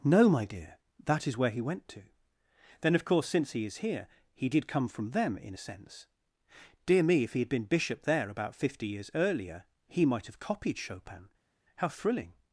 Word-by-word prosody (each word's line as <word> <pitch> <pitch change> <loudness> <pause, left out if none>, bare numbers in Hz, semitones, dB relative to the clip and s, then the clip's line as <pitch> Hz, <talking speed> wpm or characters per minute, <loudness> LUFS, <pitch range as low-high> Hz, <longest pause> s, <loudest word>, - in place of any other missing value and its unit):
"No, 195 +10 +9
my 140 - +3
dear, 90 -6 -13 0.3
that 150 0 +1
is 135 -5 -2
where 125 -2 +3
he 120 +2 -4
went - - -5
to; - - -15 0.8
then 160 +1 +5
of 165 - +1
course 165 -8 +3
since 155 -7 +1
he 115 -2 -3
is 100 - -8
here 220 -5 -4 0.3
he 130 - -2
did 155 +2 +2
come 135 -4 0
from 110 -1 -7
them 230 - 0
in 100 - -13
a 95 - -12
sense. - - -14 0.8
Dear 180 -1 +6
me, 170 -6 +5
if 110 - -12
he 130 - 0
had 120 - -1
been 125 -6 -1
bishop 170 +8 0
there 150 -8 +2
about 105 0 -6
fifty 135 -6 -3
years 100 -1 -8
earlier, 165 - -1 0.2
he - - +3
might - - +1
have - - -18
copied - - -4
Chopin. 95 0 -11 0.5
How - - 0
thrilling!" 85 +1 -3
130 Hz, 205 wpm, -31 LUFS, 105-165 Hz, 0.8 s, No